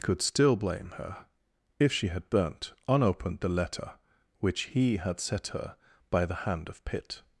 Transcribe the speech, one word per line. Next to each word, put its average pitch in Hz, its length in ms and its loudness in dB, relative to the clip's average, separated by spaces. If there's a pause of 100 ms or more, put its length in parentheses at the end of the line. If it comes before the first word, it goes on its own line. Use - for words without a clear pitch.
Could 95 200 0
still 139 340 4
blame 92 360 -4
her - 340 -12 (540)
if 143 120 6
she - 160 0
had 87 220 -4
burnt - 440 0 (140)
unopened 117 520 2
the 95 100 -2
letter 87 440 -2 (460)
which 95 220 0 (120)
he 127 240 2
had 87 220 -4
set - 300 -4
her - 260 -8 (340)
by 90 160 4
the 87 100 -4 (100)
hand 82 240 -4
of - 160 -16
Pitt? - 360 -6 (200)